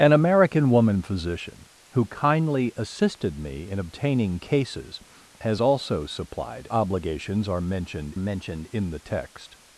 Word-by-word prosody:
an 145 +1 +9
American 160 -3 +6
woman 115 -5 +6
physician, 85 -2 -6 0.2
who 120 - +3
kindly 145 -1 +2
assisted 115 - -1
me 75 +3 -9
in 95 - -6
obtaining 100 +1 -1
cases, 140 - -2 0.4
has 110 0 -1
also 125 - +2
supplied - - -8
obligations 100 -1 -1
are 90 -2 -1
mentioned 85 -4 -5
mentioned 95 -4 -5
in 100 -7 -3
the 75 - -8
text. - - -8
100 Hz, 130 wpm, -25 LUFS, 90-135 Hz, 0.4 s, an